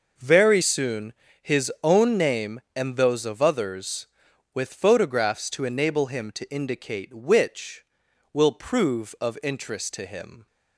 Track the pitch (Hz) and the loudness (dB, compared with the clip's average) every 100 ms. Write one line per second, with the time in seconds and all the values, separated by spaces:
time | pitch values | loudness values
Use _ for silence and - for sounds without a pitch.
0 | _ _ 127 170 214 202 - - 131 110 | _ _ 4 6 6 4 2 -2 -4 -4
1 | 107 _ _ _ - 143 123 - 156 190 | -8 _ _ _ -2 0 0 -4 2 4
2 | 240 220 151 120 107 113 _ 131 131 123 | 4 2 0 -2 -6 -10 _ -6 -6 2
3 | 127 120 113 107 151 135 101 95 98 - | 2 2 -6 2 2 2 -6 -6 -8 -10
4 | - _ _ _ _ 131 131 - 202 240 | -12 _ _ _ _ -8 -8 0 4 4
5 | 170 123 107 107 - - 127 123 156 151 | 4 0 0 -2 -8 -6 -4 -2 0 0
6 | 131 135 107 - - 143 135 123 - 104 | -2 -6 -8 -10 -10 -6 -6 -8 -8 -10
7 | 95 110 127 220 127 - - - _ _ | -10 -12 4 4 4 -6 -16 -18 _ _
8 | _ _ _ 143 151 - - 247 160 120 | _ _ _ 2 2 2 -4 0 2 0
9 | 107 - 120 113 147 135 - 104 - - | -6 -6 -6 -4 -8 -6 -8 -8 -8 -10
10 | 98 98 - 117 _ _ _ | -10 -12 -14 -20 _ _ _